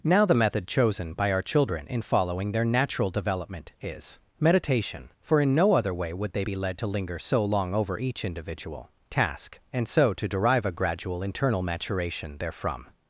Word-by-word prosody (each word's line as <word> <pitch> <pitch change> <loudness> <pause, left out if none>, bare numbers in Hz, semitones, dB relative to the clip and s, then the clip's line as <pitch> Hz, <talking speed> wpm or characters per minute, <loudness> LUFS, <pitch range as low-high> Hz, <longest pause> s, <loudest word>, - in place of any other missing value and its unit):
Now 185 +6 +6
the 190 - +5
method 105 -5 +2
chosen 105 -9 +1
by 100 +3 +1
our 95 0 +1
children 145 +7 +1
in 120 -3 -3
following 95 -1 0
their 115 +1 +1
natural 120 -4 +1
development 95 -3 -4
is - - -6 0.2
"meditation," 155 - +2
for 155 -1 +3
in 140 -2 +3
no 180 +8 +6
other 105 -7 +2
way 85 -2 -4
would 95 +2 -5
they 100 - -1
be 100 0 -3
led 95 -2 -4
to 105 - -3
linger 95 -4 -4
so 110 +4 +2
long 100 -2 0
over 105 -1 -1
each 130 0 -3
individual 85 -3 -8 0.2
task, - - -1
and 120 -3 -2
so 145 -8 +5
to 105 +2 -3
derive 110 +4 +2
a 95 - 0
gradual 85 +2 -3
internal 100 +2 0
maturation 85 -3 -4
therefrom. - - -5
100 Hz, 185 wpm, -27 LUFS, 90-125 Hz, 0.2 s, Now